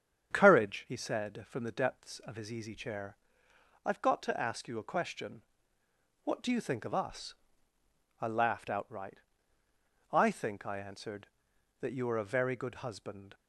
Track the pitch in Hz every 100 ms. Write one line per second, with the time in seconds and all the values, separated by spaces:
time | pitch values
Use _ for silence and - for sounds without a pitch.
0 | _ _ _ - 202 147 104 - - 123
1 | - 113 104 107 101 139 117 107 131 -
2 | - - - 110 104 117 110 98 127 104
3 | 98 - _ _ _ - _ _ - 196
4 | 262 - - - 120 - - 113 101 185
5 | 156 - 110 117 _ _ _ _ _ _
6 | _ _ - - - 247 - 120 110 147
7 | - - - - _ _ _ _ _ _
8 | _ _ 117 113 117 104 - 101 - 107
9 | 98 - _ _ _ _ _ _ _ _
10 | _ 156 220 - 120 101 107 98 98 98
11 | - 104 - _ _ _ _ _ 131 127
12 | 120 113 101 131 127 123 127 - 131 101
13 | - 98 98 -